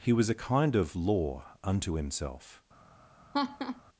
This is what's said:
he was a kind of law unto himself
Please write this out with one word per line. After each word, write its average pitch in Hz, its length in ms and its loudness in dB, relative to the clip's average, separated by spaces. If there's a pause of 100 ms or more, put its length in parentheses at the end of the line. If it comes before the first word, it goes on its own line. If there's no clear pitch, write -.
he 120 100 4
was 113 180 4
a 110 40 2
kind 135 400 0
of 90 200 2
law 85 480 0 (180)
unto 95 320 -2
himself 71 680 -6 (1400)